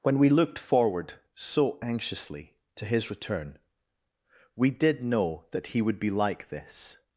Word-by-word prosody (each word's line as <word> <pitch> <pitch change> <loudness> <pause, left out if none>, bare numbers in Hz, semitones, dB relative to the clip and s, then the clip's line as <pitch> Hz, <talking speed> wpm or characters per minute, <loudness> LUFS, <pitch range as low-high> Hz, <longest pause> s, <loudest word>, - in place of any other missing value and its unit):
"When 135 0 +2
we 140 0 +7
looked 155 +2 +3
forward 115 - +1 0.2
so 145 -3 +3
anxiously 115 -10 -1 0.2
to 105 - -6
his 115 0 +1
return, 75 -2 -6 1.0
we 130 +3 +3
did 140 -1 +1
know 80 -10 -2
that - - -6
he 115 - -1
would 110 -2 -1
be 105 - -2
like 105 0 -2
this." - - -4
115 Hz, 150 wpm, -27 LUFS, 100-135 Hz, 1.0 s, we